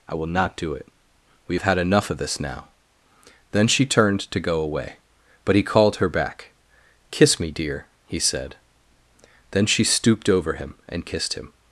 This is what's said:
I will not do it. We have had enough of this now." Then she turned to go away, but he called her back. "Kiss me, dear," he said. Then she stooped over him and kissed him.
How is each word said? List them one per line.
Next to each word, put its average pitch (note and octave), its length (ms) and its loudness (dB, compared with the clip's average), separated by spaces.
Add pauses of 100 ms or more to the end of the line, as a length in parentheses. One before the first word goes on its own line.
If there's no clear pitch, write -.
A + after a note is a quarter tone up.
I E2 80 -6
will D#2+ 120 -4
not F#2 300 0
do D#2+ 160 -6
it. - 140 -12 (600)
We F2+ 80 -2
have F2 100 -2
had F#2+ 140 2
enough F#2 320 2
of D#2+ 80 -4
this - 220 -8
now." C2+ 300 -10 (800)
Then G#2+ 160 4
she C3 180 2
turned G2+ 360 2
to - 180 -6
go E2 220 -2
away, D2+ 360 -6 (480)
but G2 120 2
he G#2 60 4
called G#2+ 340 4
her F#2+ 120 0
back. - 440 -6 (580)
"Kiss - 280 4
me, E2 120 -4
dear," C#2+ 380 -8 (180)
he - 140 -6
said. C2 380 -4 (920)
Then G#2 140 2
she - 180 0
stooped - 460 2
over E2 240 2
him D2 220 -10 (120)
and - 180 -8
kissed - 280 -6
him. - 180 -14 (200)